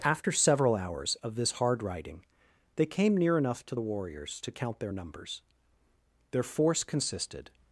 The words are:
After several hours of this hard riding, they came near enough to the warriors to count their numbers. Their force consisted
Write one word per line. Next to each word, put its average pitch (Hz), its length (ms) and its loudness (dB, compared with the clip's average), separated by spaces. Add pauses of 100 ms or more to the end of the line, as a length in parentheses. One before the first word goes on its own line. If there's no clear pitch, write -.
After 156 280 2
several 139 420 6
hours 87 480 -2
of 110 140 -6
this 117 180 0
hard 123 300 2
riding, 85 420 -6 (500)
they 156 120 2
came 202 280 2
near 170 220 4
enough 127 300 0
to - 80 -6
the 123 80 -2
warriors 92 600 -6
to - 120 -8
count 117 280 -6
their 101 120 -6
numbers. 90 540 -10 (880)
Their 127 120 0
force 160 400 2
consisted - 680 -6 (200)